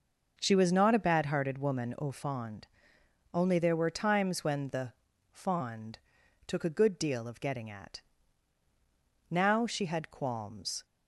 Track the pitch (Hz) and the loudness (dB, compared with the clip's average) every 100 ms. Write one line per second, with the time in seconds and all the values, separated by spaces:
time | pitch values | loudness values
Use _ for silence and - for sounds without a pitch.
0 | _ _ _ _ - 190 180 185 208 233 | _ _ _ _ 2 4 6 6 6 4
1 | 180 160 147 147 135 135 139 131 120 - | 4 2 2 0 -2 -2 -2 -2 -4 -4
2 | 147 - 147 135 113 107 - _ _ _ | -6 -4 -6 -4 -6 -12 -16 _ _ _
3 | _ _ _ 170 180 175 170 165 165 - | _ _ _ 0 2 4 4 2 0 0
4 | 214 208 190 175 156 143 139 131 127 _ | 0 2 0 -2 -2 -2 -4 -6 -6 _
5 | _ _ _ - 196 175 123 113 110 110 | _ _ _ -10 -4 -2 -4 -8 -12 -16
6 | _ _ _ _ - 175 175 156 220 180 | _ _ _ _ -6 -4 -2 4 2 4
7 | 156 120 117 117 139 127 110 101 - - | -2 -2 -6 -6 -6 -6 -8 -12 -14 -18
8 | _ _ _ _ _ _ _ _ _ _ | _ _ _ _ _ _ _ _ _ _
9 | _ _ _ 170 196 220 233 - 180 165 | _ _ _ 2 4 2 0 -4 -4 -4
10 | 160 - 135 117 104 104 - - _ _ | -6 -6 -4 -4 -8 -10 -10 -10 _ _